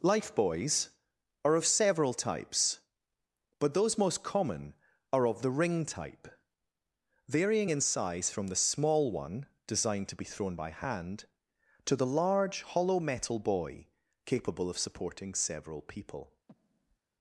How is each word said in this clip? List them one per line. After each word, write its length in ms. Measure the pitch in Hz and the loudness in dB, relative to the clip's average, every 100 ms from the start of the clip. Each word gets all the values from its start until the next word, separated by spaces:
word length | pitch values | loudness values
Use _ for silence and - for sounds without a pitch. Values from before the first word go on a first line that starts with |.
Life 300 | 165 214 - | 4 2 2
buoys 640 | - 95 82 135 - - _ _ _ _ _ | 0 2 0 0 0 -2 _ _ _ _ _
are 80 | 143 | 2
of 100 | 160 | 4
several 520 | 160 - 208 165 139 | 4 4 4 4 2
types, 640 | 117 113 76 - - - - _ _ _ _ _ _ _ _ | 0 -2 -4 -2 0 0 0 _ _ _ _ _ _ _ _
but 160 | 147 | 2
those 240 | 180 220 - | 4 2 2
most 240 | 190 - | 2 0
common 500 | - 202 160 76 73 - _ _ _ | -2 0 0 -2 -8 -16 _ _ _
are 140 | 135 120 | 4 4
of 160 | 110 | 2
the 80 | 131 | 0
ring 340 | 135 175 170 | 2 2 2
type, 420 | 151 - 73 - - - _ _ _ _ _ _ _ _ - | -2 -6 -8 -12 -20 -20 _ _ _ _ _ _ _ _ -2
varying 420 | 151 196 220 196 | 0 2 2 2
in 140 | 147 | 0
size 480 | - 135 95 87 - | 0 0 0 0 -2
from 160 | - 98 | -2 -2
the 80 | |
small 560 | 92 - - 151 156 139 | 0 0 2 4 4 2
one 360 | 85 71 107 143 _ - | -2 -4 -8 -10 _ -4
designed 400 | 107 113 101 95 | -2 0 -2 -4
to 80 | |
be 160 | - - | -8 -10
thrown 240 | - 98 | -4 -4
by 160 | 85 80 | -4 -8
hand 560 | 80 135 104 85 101 - _ _ _ _ _ - | -6 -6 -4 -6 -10 -14 _ _ _ _ _ -2
to 100 | 127 | 2
the 160 | 127 | 2
large 480 | 147 180 196 196 - | 2 2 2 0 -4
hollow 380 | - 175 180 185 | -2 0 2 2
metal 400 | 156 127 - 117 | 0 -4 -2 -2
buoy 500 | 107 95 73 62 - _ _ _ - | 2 0 -2 -8 -18 _ _ _ -2
capable 420 | 127 - 85 90 | -2 0 -2 -4
of 80 | 87 | -2
supporting 560 | - - 90 - 98 | -6 -6 -8 -6 -8
several 480 | 95 - 78 78 76 | -4 -4 -6 -8 -12
people. 540 | - 107 - 71 71 _ _ - _ _ _ _ _ _ | -10 -14 -12 -14 -14 _ _ -20 _ _ _ _ _ _